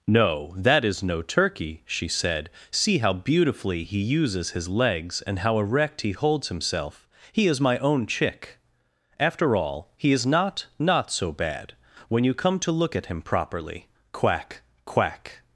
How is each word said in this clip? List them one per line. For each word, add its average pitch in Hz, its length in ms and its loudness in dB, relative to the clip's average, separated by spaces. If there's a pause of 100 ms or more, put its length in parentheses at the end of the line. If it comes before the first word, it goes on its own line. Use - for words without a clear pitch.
No, 87 500 4
that 127 260 4
is 101 200 0
no 85 180 0
turkey," 85 640 -2
she - 220 -6
said;" 80 420 -2 (220)
see - 260 2
how 110 160 2
beautifully 101 720 0
he 101 180 -2
uses 110 480 0
his 85 180 -4
legs 90 600 0
and 98 100 -2
how 110 220 2
erect 127 420 0
he 104 100 -2
holds 151 360 -2
himself: 80 600 -6 (240)
he 214 140 2
is 143 160 2
my 127 160 2
own 135 300 0
chick! - 500 -4 (600)
after 151 360 2
all, 76 400 -2
he 147 160 2
is 127 140 2
not 170 400 0 (140)
not 156 320 0
so 87 200 -2
bad 76 420 -6 (340)
when 117 160 2
you 131 100 4
come 185 280 0
to 170 100 0
look 165 240 0
at - 180 -4
him 80 80 -4
properly. 82 680 -4 (220)
Quack, - 520 0 (220)
quack! - 580 -2 (120)